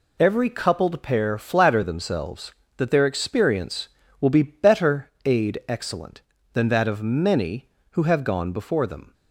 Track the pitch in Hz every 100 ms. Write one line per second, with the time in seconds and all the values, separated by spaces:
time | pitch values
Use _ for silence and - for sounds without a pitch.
0 | _ _ 175 220 247 - 180 170 180 165
1 | - 120 107 107 - 175 175 113 90 82
2 | - 87 78 - - _ _ - 127 143
3 | 139 - - 254 180 98 87 - - _
4 | _ _ 139 151 147 _ 202 214 165 143
5 | - _ - 123 107 104 - 120 - 90
6 | - - _ _ _ - 117 113 110 104
7 | 110 131 190 170 87 113 _ _ _ -
8 | 160 160 123 92 87 90 - 160 113 76
9 | - _ _